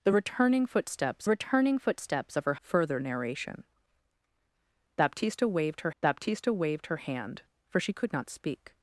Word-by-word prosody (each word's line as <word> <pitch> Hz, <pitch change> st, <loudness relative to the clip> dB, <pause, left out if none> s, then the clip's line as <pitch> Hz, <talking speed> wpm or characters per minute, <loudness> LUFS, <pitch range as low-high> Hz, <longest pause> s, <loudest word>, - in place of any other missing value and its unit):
The 195 Hz, -, +5 dB
returning 250 Hz, +5 st, +4 dB
footsteps 235 Hz, -, -2 dB
returning 265 Hz, +5 st, +4 dB
footsteps 165 Hz, -, -2 dB
of 145 Hz, -, 0 dB
her 145 Hz, 0 st, +1 dB
further 160 Hz, -8 st, +1 dB
narration. 125 Hz, 0 st, -4 dB, 1.3 s
Baptista 220 Hz, +2 st, +2 dB
waved 155 Hz, -6 st, -1 dB
her 165 Hz, -, -1 dB
baptista 215 Hz, -, +1 dB
waved 155 Hz, -6 st, -1 dB
her 165 Hz, -, -2 dB
hand, 125 Hz, -8 st, -7 dB, 0.3 s
for 185 Hz, -, +2 dB
she 205 Hz, +3 st, -1 dB
could 240 Hz, +4 st, -4 dB
not -, -, -3 dB
speak. -, -, -8 dB
180 Hz, 145 wpm, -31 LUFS, 145-225 Hz, 1.3 s, The